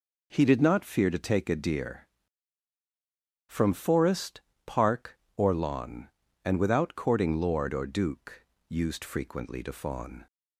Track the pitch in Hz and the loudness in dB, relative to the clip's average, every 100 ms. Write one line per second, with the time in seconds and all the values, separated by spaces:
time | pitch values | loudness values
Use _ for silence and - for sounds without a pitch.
0 | _ _ _ - 131 123 156 196 - - | _ _ _ 2 6 8 6 4 0 2
1 | 92 85 - 104 - 80 87 73 60 - | 2 2 0 0 0 -2 0 -2 -4 -12
2 | _ _ _ _ _ _ _ _ _ _ | _ _ _ _ _ _ _ _ _ _
3 | _ _ _ _ _ - 107 90 - 165 | _ _ _ _ _ 0 0 0 2 4
4 | 170 185 - - _ _ - - 107 123 | 4 0 -6 -16 _ _ -6 2 2 0
5 | - _ _ - 101 85 78 67 60 60 | -10 _ _ 0 0 2 -2 -6 -8 -12
6 | 64 _ _ _ 98 92 98 120 170 - | -16 _ _ _ -2 0 2 0 -2 -4
7 | - 117 85 80 87 80 71 69 67 76 | -2 2 2 0 0 0 -2 -4 -4 -2
8 | 90 65 - - _ _ _ 82 82 - | -2 -4 -16 -20 _ _ _ -2 -2 -4
9 | - - 67 69 60 62 60 - 76 65 | -8 -8 -6 -10 -8 -10 -10 -8 -8 -8
10 | 62 60 - _ _ | -10 -16 -20 _ _